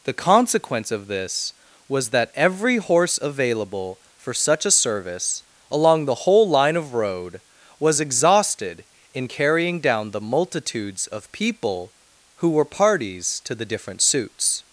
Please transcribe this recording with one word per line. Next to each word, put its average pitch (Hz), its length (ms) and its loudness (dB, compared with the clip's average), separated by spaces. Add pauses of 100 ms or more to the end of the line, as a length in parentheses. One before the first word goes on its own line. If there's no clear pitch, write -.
The 127 100 -4
consequence 190 760 2
of 101 160 -4
this 95 460 -6 (340)
was 135 220 -2
that 117 240 2
every 190 440 0
horse 175 440 2
available 107 800 -4 (160)
for - 180 -10
such - 320 0
a 101 60 0
service, 92 720 -2 (260)
along 156 360 4
the 127 180 -2
whole 208 260 6
line 147 260 4
of 151 180 -4
road, 92 480 -4 (380)
was 151 200 2
exhausted 139 840 2 (280)
in 131 140 -6
carrying 165 560 0
down 110 300 0
the 104 100 -6
multitudes 113 840 -4
of - 260 -14
people 107 640 -4 (420)
who 170 140 0
were 151 140 2
parties 139 800 -2
to 127 100 -8
the 110 100 -6
different 101 360 -8
suits. - 720 -2